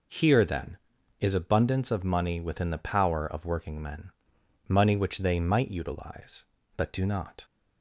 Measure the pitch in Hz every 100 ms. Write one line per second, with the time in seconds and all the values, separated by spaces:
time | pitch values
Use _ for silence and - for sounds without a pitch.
0 | _ - 160 131 85 69 69 - _ _
1 | _ _ 101 95 85 107 120 131 127 107
2 | 92 87 87 85 82 76 87 80 - 104
3 | 92 80 78 82 85 85 - 76 76 73
4 | 92 _ _ _ _ _ - 95 104 101
5 | 98 - 92 87 85 107 131 87 78 73
6 | - - - - _ _ _ - 90 -
7 | 95 101 82 - - _ _ _